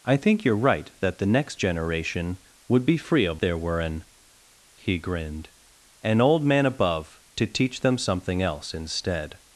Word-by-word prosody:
I 135 +2 +4
think 210 +7 +3
you're 110 - +3
right 135 +5 +2
that 90 -1 -2
the 100 - 0
next 135 +6 +2
generation 85 0 -2 0.3
would 125 +1 +3
be 160 +2 +5
free 160 - +2
of 80 -2 -3
there 85 +1 0
were 85 0 -3
an" 80 -1 -5 0.7
He 95 - -2
grinned." 80 -2 -7 0.5
An 110 +1 +2
Old 150 +6 +5
Man 140 -1 +4
Above 85 - -1
to - - +1
teach 130 -1 -1
them 130 -1 +2
something 95 -5 -2
else 85 -6 -3
instead." 80 0 -4
95 Hz, 170 wpm, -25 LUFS, 85-130 Hz, 0.7 s, be